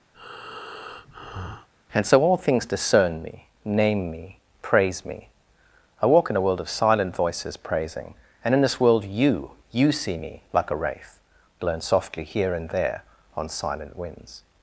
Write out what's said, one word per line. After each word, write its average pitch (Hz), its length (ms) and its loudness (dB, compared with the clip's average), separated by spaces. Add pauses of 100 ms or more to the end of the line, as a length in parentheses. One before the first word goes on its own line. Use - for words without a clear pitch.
(1900)
And 107 140 0
so, 135 160 8
all 180 140 4
things 131 280 0
discern 90 560 2
me, - 260 -14 (180)
name 104 460 2
me, 82 260 -12 (260)
praise 95 420 2
me 73 240 -12 (760)
I 107 40 2
walk 165 240 4
in 104 60 0
a 95 40 2
world 92 200 0
of 85 80 -8
silent 107 460 2
voices, 85 420 -4
praising; - 580 -6 (300)
And 120 100 4
in 139 60 4
this 135 200 0
world 117 240 4
you 101 460 0 (220)
you 135 200 2
see 95 240 -4
me - 280 -10 (100)
like - 180 2
a 78 60 -2
wraith - 400 -8 (420)
Blown 82 220 -2
softly - 420 0
here 92 300 -2
and 82 160 -4
there, 80 340 -2 (340)
on 78 120 -6
silent 73 480 -8
winds. - 460 -12 (200)